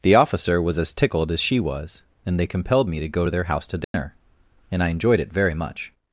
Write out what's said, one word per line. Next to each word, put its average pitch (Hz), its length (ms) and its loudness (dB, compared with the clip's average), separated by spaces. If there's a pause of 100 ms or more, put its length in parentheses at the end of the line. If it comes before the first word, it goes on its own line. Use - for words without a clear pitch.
The 95 120 8
officer 107 440 4
was 82 200 0
as 82 160 -4
tickled 80 360 0
as 82 80 0
she 127 200 0
was, 76 440 -6 (220)
and 90 140 0
they 87 80 0
compelled 127 420 0
me 78 100 -4
to 78 100 -4
go 87 180 0
to 87 60 2
their 87 140 -2
house 80 240 -4
to 90 100 -6
dinner, - 360 -6 (560)
and 90 100 -2
I 87 100 0
enjoyed 104 280 2
it - 140 -4
very 92 220 0
much. - 380 -8 (200)